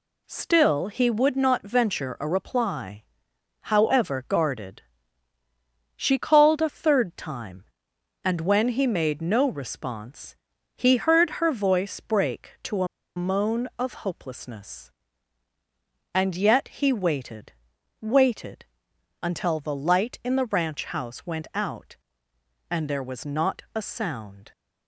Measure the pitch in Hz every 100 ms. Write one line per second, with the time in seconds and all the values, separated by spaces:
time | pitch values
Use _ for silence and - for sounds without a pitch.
0 | _ _ _ - - 330 240 143 202 -
1 | 247 214 262 262 262 254 208 240 226 -
2 | 131 - 151 185 - 247 220 147 98 104
3 | _ _ _ _ _ _ - 208 214 254
4 | 208 135 - 180 156 131 95 110 _ _
5 | _ _ _ _ _ _ _ _ _ _
6 | - 269 - 302 302 311 - - 320 277
7 | 190 - - 127 107 92 - _ _ _
8 | _ _ 185 170 165 202 240 233 269 190
9 | 156 147 165 220 277 147 127 - 135 110
10 | 113 - - _ _ _ _ _ 247 254
11 | - 330 339 - 330 233 196 180 196 -
12 | _ 214 147 117 - _ - 202 180 _
13 | _ 180 180 196 208 233 254 - 247 -
14 | 196 - 135 - - 110 - - - _
15 | _ _ _ _ _ _ _ _ _ _
16 | _ 185 190 175 202 247 - - 277 233
17 | 180 143 - 110 - _ _ _ _ _
18 | 220 262 262 - 104 113 - _ _ _
19 | _ _ 170 175 180 160 151 143 147 180
20 | 233 - 247 262 247 185 160 147 - 160
21 | 120 - - 160 156 202 190 113 - -
22 | _ _ _ _ _ _ _ 170 147 143
23 | 127 127 147 147 175 - - 220 - -
24 | 185 123 104 98 - _ _ _